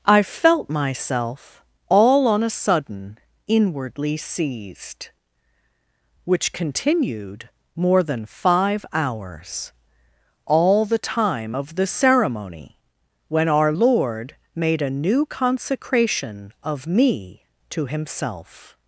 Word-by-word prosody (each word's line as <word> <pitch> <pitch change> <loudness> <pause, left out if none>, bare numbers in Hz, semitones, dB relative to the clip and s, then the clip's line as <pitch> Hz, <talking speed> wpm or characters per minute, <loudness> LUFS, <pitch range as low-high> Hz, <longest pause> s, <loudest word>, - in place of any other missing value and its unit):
I 210 0 +7
felt 330 - +3
myself 135 -3 -4 0.2
all 255 +7 +6
on 210 -1 +3
a 230 - 0
sudden 110 - -2 0.3
inwardly 150 - 0
seized, 125 - -7 1.1
which 180 0 0
continued 150 - -2 0.3
more 180 +1 +3
than 125 -8 -5
five 190 - +1
hours, 105 - -5 0.7
all 185 +8 +4
the 225 +2 0
time 130 - -2
of 140 +5 -6
the 190 +1 +1
ceremony, 120 - +1 0.5
when 160 +1 +1
our 155 0 +3
Lord 150 - +1 0.2
made 160 -1 0
a 140 - -1
new 200 - 0
consecration 235 - -1
of 150 -1 -6
me 175 - 0 0.3
to 150 - -3
Himself. 140 - -8
155 Hz, 100 wpm, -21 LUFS, -, 1.1 s, I